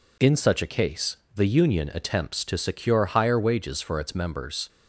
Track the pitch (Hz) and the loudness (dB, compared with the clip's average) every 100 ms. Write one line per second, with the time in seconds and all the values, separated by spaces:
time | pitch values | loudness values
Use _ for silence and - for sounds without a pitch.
0 | _ _ 131 147 - 95 98 - 85 76 | _ _ 4 6 4 2 -2 -2 -2 -2
1 | - - _ 101 101 131 170 92 73 82 | -8 -10 _ 0 2 4 4 2 -2 -6
2 | - 101 78 - - 92 - - 117 113 | -4 -4 -4 -8 -6 -4 -4 -4 0 2
3 | 98 113 113 120 107 117 - 67 - 80 | 2 2 2 2 2 0 -4 -10 -4 -4
4 | 73 92 85 73 65 - - _ | -4 -4 -4 -6 -8 -10 -10 _